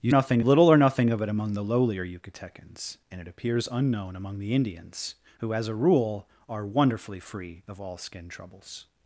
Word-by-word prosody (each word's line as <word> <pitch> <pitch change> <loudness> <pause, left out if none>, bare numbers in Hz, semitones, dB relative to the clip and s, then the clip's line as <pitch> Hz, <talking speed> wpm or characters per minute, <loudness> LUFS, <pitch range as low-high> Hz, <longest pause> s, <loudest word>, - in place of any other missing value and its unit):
You 120 - 0
nothing 130 -3 +3
little 140 +8 +6
or 155 - +9
nothing 135 -4 +4
of 115 -2 -2
it 110 - -3
among 105 0 -4
the 100 0 -5
lowlier 115 -3 -1
Yucatecans, 90 0 -13
and 90 - -14
it 85 - -16
appears 120 +6 -4
unknown 115 -8 -3
among 100 +1 -11
the 105 +5 -5
Indians, 105 -11 -4 0.2
who, 115 -1 -6
as 110 0 -3
a 110 - -6
rule, 115 - +1 0.2
are 105 -2 -8
wonderfully 110 -4 -1
free 90 -2 -14
of 100 -1 -16
all 90 -2 -11
skin 85 -1 -14
troubles. 95 +2 -16
110 Hz, 190 wpm, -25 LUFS, 95-120 Hz, 0.2 s, or